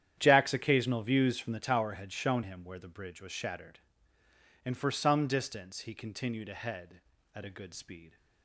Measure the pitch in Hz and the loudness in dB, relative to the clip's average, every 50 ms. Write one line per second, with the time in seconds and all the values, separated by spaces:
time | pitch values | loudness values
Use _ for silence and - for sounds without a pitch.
0 | _ _ _ _ - 147 139 139 - - - 127 - - 143 131 113 123 123 117 | _ _ _ _ 8 10 10 10 8 4 -4 -2 2 4 4 4 4 2 -2 -2
1 | 107 110 135 135 135 127 117 - - - 113 110 - - 127 120 110 107 101 95 | 0 2 4 4 4 4 2 0 -4 -6 -6 -4 0 0 2 2 2 -2 -4 -8
2 | 98 98 - - - 139 127 123 110 98 92 90 87 90 92 92 92 90 82 - | -10 -10 -8 -2 0 2 2 2 -2 -4 -10 -12 -12 -12 -12 -12 -12 -14 -12 -12
3 | 98 90 87 - 98 92 - - - 104 90 82 80 - - - _ _ _ _ | -12 -12 -12 -12 -14 -10 -8 -6 -6 -6 -6 -8 -12 -18 -20 -20 _ _ _ _
4 | _ _ _ _ _ _ _ _ _ _ _ _ _ 127 127 - - 139 - - | _ _ _ _ _ _ _ _ _ _ _ _ _ -6 -4 -2 -2 -2 -2 4
5 | - 147 147 147 147 131 135 135 123 - - 104 92 95 - - - 117 107 - | 4 4 6 6 2 0 0 -2 -2 -4 -10 -12 -12 -12 -14 -12 -12 -12 -12 -10
6 | - 110 98 - 131 120 113 110 107 101 98 - - 120 107 90 87 85 87 87 | -10 -10 -8 -4 -4 -4 -4 -6 -8 -10 -10 -6 -6 -6 -6 -6 -12 -16 -20 -20
7 | _ _ _ _ _ _ _ 104 98 101 90 104 101 90 85 - - - 95 85 | _ _ _ _ _ _ _ -12 -12 -12 -12 -12 -14 -12 -14 -16 -14 -14 -16 -16
8 | 82 82 _ _ _ _ _ _ | -16 -20 _ _ _ _ _ _